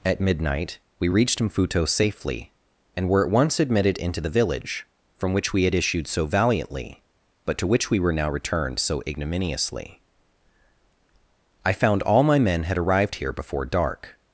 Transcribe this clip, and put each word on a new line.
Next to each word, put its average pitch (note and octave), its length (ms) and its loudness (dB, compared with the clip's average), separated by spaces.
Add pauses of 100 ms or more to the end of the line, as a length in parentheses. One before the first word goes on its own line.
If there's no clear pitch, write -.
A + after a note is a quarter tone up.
At F#2 180 0
midnight D#2+ 580 0 (200)
we F2+ 100 2
reached G#2+ 320 2
Mfuto F2+ 480 2
safely, C#2+ 640 -2 (440)
and F2+ 140 -2
were G2 140 4
at F2 80 0
once C#3+ 280 2
admitted G2+ 380 2
into F2 220 -4
the D#2 100 -4
village, D#2 560 -2 (300)
from F#2+ 180 -2
which G2 180 0
we F#2+ 120 2
had F2+ 100 2
issued E2+ 340 -2
so E2 180 -2
valiantly, F#2 800 -2 (420)
but - 120 -2
to - 80 -4
which A2 240 0
we G#2+ 100 2
were F2 120 2
now D2+ 180 0
returned C#2+ 500 -4
so C#2+ 260 -4
ignominiously. D2 960 -6 (1600)
I F#2+ 60 2
found G#2 300 2
all A#2 220 4
my D3+ 140 4
men F2+ 260 2
had F2 140 -2
arrived F#2+ 380 2
here C2+ 160 -4
before C#2 340 -6
dark. - 520 -4 (160)